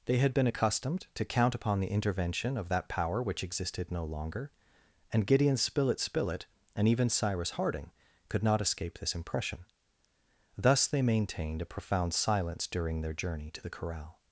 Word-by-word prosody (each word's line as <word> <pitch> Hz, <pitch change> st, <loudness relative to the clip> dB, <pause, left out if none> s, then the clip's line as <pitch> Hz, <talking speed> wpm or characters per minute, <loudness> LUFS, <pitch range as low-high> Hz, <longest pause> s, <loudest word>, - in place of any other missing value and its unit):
They 125 Hz, -, +2 dB
had 135 Hz, +1 st, +4 dB
been 130 Hz, -1 st, +4 dB
accustomed 125 Hz, -, 0 dB
to -, -, -2 dB
count 120 Hz, 0 st, +3 dB
upon 105 Hz, -4 st, 0 dB
the 95 Hz, -, -2 dB
intervention 105 Hz, +4 st, -1 dB
of 95 Hz, -6 st, -5 dB
that 90 Hz, -1 st, -1 dB
power 85 Hz, +8 st, -1 dB
which 100 Hz, -7 st, -3 dB
existed 90 Hz, -1 st, -4 dB
no 85 Hz, -2 st, -3 dB
longer, 80 Hz, -, -7 dB, 0.6 s
and 110 Hz, -3 st, +2 dB
Gideon 135 Hz, 0 st, +6 dB
Spilett 130 Hz, +2 st, +2 dB
Spilett, -, -, -1 dB, 0.3 s
and 105 Hz, +1 st, +3 dB
even 120 Hz, +2 st, +4 dB
Cyrus 100 Hz, -7 st, +1 dB
Harding, -, -, -3 dB, 0.4 s
could -, -, -1 dB
not 110 Hz, -1 st, +4 dB
escape 85 Hz, -3 st, -1 dB
this -, -, -1 dB
impression. 85 Hz, +1 st, -4 dB, 0.9 s
Thus 130 Hz, +1 st, +6 dB
they 145 Hz, -, 0 dB
maintained 95 Hz, -9 st, 0 dB
a 85 Hz, -, -8 dB
profound 90 Hz, -3 st, -2 dB
silence 90 Hz, -2 st, +1 dB
during 80 Hz, -2 st, -3 dB
their 80 Hz, 0 st, -4 dB
journey 80 Hz, -3 st, -5 dB
to -, -, -10 dB
the -, -, -8 dB
corral. 80 Hz, -1 st, -9 dB
100 Hz, 170 wpm, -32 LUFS, 85-120 Hz, 0.9 s, Gideon